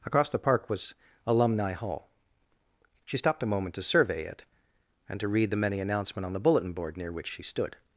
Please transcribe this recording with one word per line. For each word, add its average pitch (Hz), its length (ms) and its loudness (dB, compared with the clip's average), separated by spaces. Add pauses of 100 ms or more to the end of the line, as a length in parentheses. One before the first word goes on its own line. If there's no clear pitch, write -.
Across 147 240 2
the - 100 -2
park - 300 2
was - 260 -4 (320)
"Alumni 113 460 4
Hall." 90 360 -6 (960)
She - 120 -4
stopped 156 280 0
a 113 40 -2
moment 98 280 -2
to 95 60 -6
survey 87 420 2
it, - 220 -12 (640)
and 101 100 -6
to 104 100 -2
read 107 220 2
the 104 60 0
many 101 240 0
announcement 98 460 -4
on 92 80 -6
the 95 60 -4
bulletin 107 340 4
board 82 220 -6
near 85 140 -6
which 82 160 -8
she - 160 -10
stood. - 360 -4 (200)